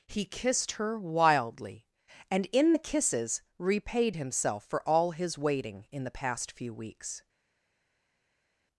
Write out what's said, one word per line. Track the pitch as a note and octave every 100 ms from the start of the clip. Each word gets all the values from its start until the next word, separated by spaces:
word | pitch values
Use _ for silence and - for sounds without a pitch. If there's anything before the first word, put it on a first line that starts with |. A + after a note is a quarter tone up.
| _
He | G#3+
kissed | F#3 - B3 B3+ -
her | - G#3+ A3+
wildly, | F3 D#3+ D#3+ D3 A#2 - A2 G#2+ _ _ _ - -
and | F#3+ F#3+
in | B3+ D#4+
the | D#4+
kisses | - D4 - A#2+ A#2 - _ _
repaid | F3+ G#3 - A#3+ A#3
himself | E3 C3 - C3+ G#2
for | - D3+ -
all | D#3+ F3
his | D#3+ F3+ D3
waiting | D3 C#3 A#2 G2 G#2+
in | C#3+
the | B2+
past | - C3 A#2 -
few | - A#2+
weeks. | A2+ A2 - - - _ _ _ _ _ _ _ _ _ _ _ _ _ _ _